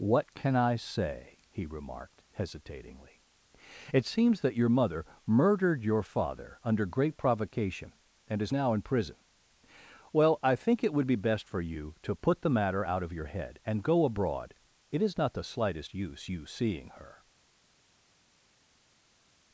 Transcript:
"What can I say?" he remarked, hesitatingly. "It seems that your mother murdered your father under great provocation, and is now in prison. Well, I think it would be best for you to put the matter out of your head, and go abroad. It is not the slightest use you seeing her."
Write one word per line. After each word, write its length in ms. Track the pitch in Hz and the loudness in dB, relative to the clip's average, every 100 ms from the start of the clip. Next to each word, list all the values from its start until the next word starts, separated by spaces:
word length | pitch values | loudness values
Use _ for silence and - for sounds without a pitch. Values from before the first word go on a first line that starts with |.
"What 320 | 101 127 - | 4 2 0
can 220 | - 139 | -4 0
I 220 | 127 120 117 | 2 2 0
say?" 600 | - - 82 62 - - _ | -4 -2 -2 -4 -14 -20 _
he 160 | - 80 | -8 -8
remarked, 560 | 78 69 60 64 _ _ | -8 -10 -12 -14 _ _
hesitatingly. 880 | - 92 78 - 71 60 65 69 _ _ _ _ _ - - - | -8 -8 -8 -14 -14 -16 -20 -20 _ _ _ _ _ -20 -20 0
"It 100 | 135 | 0
seems 380 | - - 233 214 | 0 4 4 4
that 140 | 135 | 2
your 120 | 117 120 | 4 4
mother 380 | 123 117 80 - - - | 6 4 0 -8 -10 2
murdered 560 | 113 180 208 185 151 | 6 6 4 2 0
your 180 | 107 110 | 2 0
father 560 | 98 123 80 64 60 - | 0 -2 -2 -4 -14 -8
under 240 | 117 107 98 | -2 0 0
great 300 | 104 151 - | 0 -2 0
provocation, 760 | 135 110 104 - 98 - - _ _ _ _ | 0 0 -2 -2 -4 -4 -16 _ _ _ _
and 140 | 104 | -2
is 100 | 104 | 0
now 240 | 139 131 | 0 2
in 100 | 110 | 0
prison. 340 | - 127 80 - _ _ _ _ _ - - - - | 0 -2 -2 -10 _ _ _ _ _ -20 -20 -20 -2
Well, 260 | 156 156 156 | 4 4 4
I 140 | 131 | 2
think 300 | 127 - 240 | 2 2 2
it 80 | 220 | 2
would 140 | 147 131 | 0 2
be 100 | 117 | 2
best 320 | 110 107 - | 2 -2 -2
for 120 | 98 | -6
you 360 | 85 78 76 - | -4 -6 -10 -10
to 120 | - | -8
put 280 | 101 - - | -2 0 0
the 80 | 170 | 2
matter 340 | 117 101 95 | 2 2 0
out 200 | 87 92 | -2 -2
of 80 | 85 | -4
your 140 | 85 | -8
head, 340 | 73 95 71 - | -8 -8 -8 -8
and 180 | - 107 | -4 -2
go 220 | 101 170 | 0 2
abroad. 480 | 147 104 90 69 62 - _ _ _ | 2 0 -2 -2 -8 -18 _ _ _
It 100 | 147 | -2
is 160 | 208 170 | -2 0
not 160 | 143 | -2
the 100 | 98 | -4
slightest 520 | - - 107 80 - | -8 -2 -2 -2 -8
use 340 | 92 92 69 - | -6 -6 -8 -8
you 180 | 90 | -8
seeing 440 | 73 - 117 78 64 - | -8 -4 -2 -2 -8 -18
her." 260 | - - _ _ _ _ _ _ _ _ _ _ _ _ _ _ _ _ _ _ _ _ _ _ _ | -20 -20 _ _ _ _ _ _ _ _ _ _ _ _ _ _ _ _ _ _ _ _ _ _ _